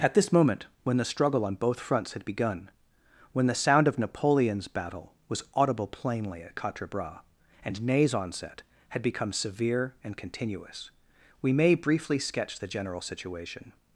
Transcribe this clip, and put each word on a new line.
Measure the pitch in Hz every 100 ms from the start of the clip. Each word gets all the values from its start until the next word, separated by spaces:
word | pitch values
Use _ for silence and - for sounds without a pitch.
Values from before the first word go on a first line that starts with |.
At | 135
this | 208 190
moment, | 170 151 98 - _
when | - 127
the |
struggle | 120 - 147 139
on | 101
both | 98 117 120
fronts | - 127 -
had | -
begun, | - 98 113 92 95 _ _ _ _ _ -
when | 131
the | 127
sound | 117 - 143 147
of | 123
Napoleon's | 107 - 147 143 120 101 92
battle | 95 87 90 - _ _
was | 110 -
audible | - 139 110
plainly | 101 - 135 117 107 85
at | 87
Quatre | - 107 - 90
Bras, | 101 82 - _ _ _ _
and | 113 101
Ney's | 117 135 151
onset | 120 92 - 80 - - _ _
had | 123
become | 117 - 107
severe | - 110 98 117 123 127 _
and | - 101
continuous, | 95 - 113 92 85 - - _ _ _ - _
we | 135
may | 135 170
briefly | 170 147 160 - 143
sketch | - - 107 -
the | 98
general | 104 98 87
situation. | - 90 92 87 85 - - _ _